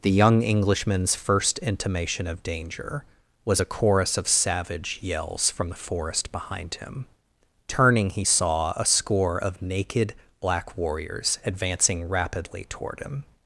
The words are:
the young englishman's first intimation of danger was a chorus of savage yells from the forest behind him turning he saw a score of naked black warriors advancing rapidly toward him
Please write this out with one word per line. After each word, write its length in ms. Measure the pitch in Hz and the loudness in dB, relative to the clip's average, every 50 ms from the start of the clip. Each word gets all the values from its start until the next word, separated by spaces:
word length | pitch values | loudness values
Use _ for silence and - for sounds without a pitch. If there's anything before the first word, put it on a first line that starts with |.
| - | 4
the 80 | 101 | 4
young 300 | 95 98 104 113 113 113 | 6 8 8 8 8 6
englishman's 720 | 117 110 107 104 98 101 98 - - 107 98 92 92 92 - | 4 4 2 2 4 4 2 2 2 0 0 0 2 0 -2
first 440 | - - - 101 98 - - - | -2 0 0 0 2 2 -2 -4
intimation 680 | - - 113 101 - - 107 92 87 85 - - - 95 | -2 -2 -4 -2 -2 -2 -2 -2 -2 -2 -4 -4 -4 -4
of 160 | 85 82 85 | -6 -6 -6
danger 640 | _ 92 85 82 80 85 - - - - - 147 - - _ _ _ _ _ _ _ | _ -6 -6 -6 -8 -10 -10 -10 -10 -8 -8 -8 -8 -12 _ _ _ _ _ _ _
was 160 | 113 98 98 | 2 2 2
a 60 | 92 | 2
chorus 520 | - - - 117 104 98 95 92 - - | 0 0 2 4 6 6 6 4 2 0
of 120 | 101 90 - | -2 0 2
savage 720 | - - - 101 85 90 85 - 85 82 80 - - - | 2 2 2 0 0 -2 -4 -6 -8 -8 -6 -8 -8 -6
yells 480 | - 92 85 78 80 80 - - - - | -4 -4 -4 -4 -4 -6 -4 -2 -2 -2
from 200 | - - 98 82 | 0 -2 -4 -4
the 60 | 80 | -4
forest 560 | - - - - 85 78 82 - - - - | -10 -6 -6 -4 -4 -4 -2 -4 -4 -6 -4
behind 440 | - 85 - - 98 92 87 85 - | -8 -8 -6 -6 -8 -8 -8 -10 -10
him 320 | - - - - 135 127 - _ _ _ _ _ _ _ _ _ _ _ | -10 -10 -10 -10 -10 -12 -12 _ _ _ _ _ _ _ _ _ _ _
turning 440 | - - - 131 127 120 110 101 95 | -6 2 6 6 8 8 6 4 2
he 120 | - 107 95 | 0 0 0
saw 480 | - - - 90 82 80 80 80 80 - | 2 2 2 2 2 2 2 0 -2 -2
a 80 | - - | 0 0
score 540 | - - - - - 110 98 95 87 87 95 | 2 2 2 2 2 2 2 2 2 0 -2
of 220 | 104 98 90 - | -2 -4 -4 -4
naked 520 | 92 90 92 95 98 - - 120 110 101 - - - _ _ _ | -6 -4 -2 -2 -2 0 0 0 0 0 -2 -14 -20 _ _ _
black 360 | - 90 90 87 - - - | -2 0 0 0 -2 -6 -6
warriors 640 | - 85 80 76 78 80 87 92 - - - - - - | -4 -2 -2 -2 -4 -6 -8 -10 -4 -4 -4 -4 -2 -4
advancing 640 | 117 98 95 95 92 90 - - - 92 85 85 | -6 -4 -2 -2 -2 0 2 2 0 0 -2 -4
rapidly 580 | 85 95 90 85 85 - 92 80 - - - - - | -2 0 0 0 0 -2 -6 -6 -6 -12 -14 -12 -12
toward 320 | - - - - - - | -10 -8 -8 -10 -8 -10
him 240 | - - 143 139 143 - _ _ _ | -10 -8 -8 -8 -10 -12 _ _ _